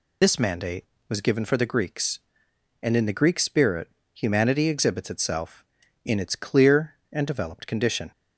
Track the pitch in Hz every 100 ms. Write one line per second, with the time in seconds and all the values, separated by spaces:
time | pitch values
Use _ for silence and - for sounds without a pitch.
0 | _ _ 196 - 110 90 92 87 _ _
1 | _ 107 120 110 107 123 120 123 90 -
2 | - - _ _ _ _ _ _ 117 117
3 | 107 98 151 175 - 147 123 85 - _
4 | _ - 113 104 113 139 156 147 117 90
5 | - 90 - 82 82 - _ _ _ _
6 | - 107 90 - - 143 135 147 160 _
7 | _ 151 143 135 82 85 - 113 117 -
8 | 80 _ _